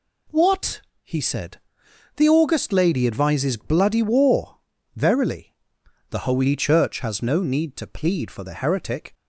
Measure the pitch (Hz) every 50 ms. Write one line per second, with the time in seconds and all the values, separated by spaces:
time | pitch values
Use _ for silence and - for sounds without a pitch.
0 | _ _ _ _ _ - - 311 339 381 381 - - - - - _ _ _ _
1 | _ _ - 156 127 - - 110 87 - - - _ _ _ _ _ _ _ _
2 | _ _ _ - 302 302 311 320 320 262 339 294 - - 196 185 185 175 151 131
3 | 123 120 110 117 143 147 151 139 135 139 123 107 _ - 151 170 190 208 208 226
4 | 226 208 226 262 285 277 202 107 - - _ _ _ _ _ _ _ _ _ 113
5 | 127 170 233 269 262 156 98 78 - _ _ _ _ _ _ _ _ _ _ _
6 | _ _ - 104 - 131 131 131 131 135 143 139 - - 151 165 147 113 - -
7 | - 113 104 - 120 117 139 180 196 139 127 143 165 147 - - 107 - _ -
8 | 147 165 202 175 117 98 - - 95 92 87 - - 143 185 190 - - 117 156
9 | _ - - _ _